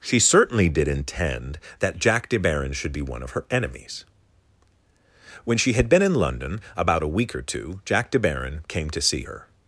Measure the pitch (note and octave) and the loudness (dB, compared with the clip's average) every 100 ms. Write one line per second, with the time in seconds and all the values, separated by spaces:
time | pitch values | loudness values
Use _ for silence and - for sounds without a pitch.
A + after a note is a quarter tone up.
0 | - A#2+ - B2 A2 A#2 F2 D2+ D2 C#2 | 2 4 6 6 6 4 4 4 0 -2
1 | C#2 - E2 A#1+ B1 D2+ - - G2 F2 | -4 -4 -4 -4 -8 -12 -16 -4 -4 0
2 | A2+ A#2 - A2+ F2 D2+ C2+ C#2 - C#2+ | 0 0 -2 -2 0 0 -4 -6 -6 -6
3 | C2+ A#1+ C2 - - B2 D2 - - - | -8 -8 -8 -8 -4 -4 -4 -10 -16 -16
4 | - _ _ _ _ _ _ _ _ _ | -18 _ _ _ _ _ _ _ _ _
5 | _ _ - - - A#2 C3+ A2+ A#2 F3 | _ _ -20 -10 -2 2 2 2 6 6
6 | G3 D3 D2+ B1 C2 G#2 - - E2+ E2 | 6 2 0 -2 -6 -8 -8 -2 0 2
7 | D2+ F2 A#2+ B1+ B1+ - C2 G2 - G#2 | 0 -2 -2 -6 -8 -8 -8 -12 -2 -2
8 | A#2+ C3 G2+ C2+ C2 D2+ - - D2+ - | 0 0 0 -2 -6 -10 -8 -6 -4 -2
9 | - C2+ - - - _ | -2 -2 -8 -14 -18 _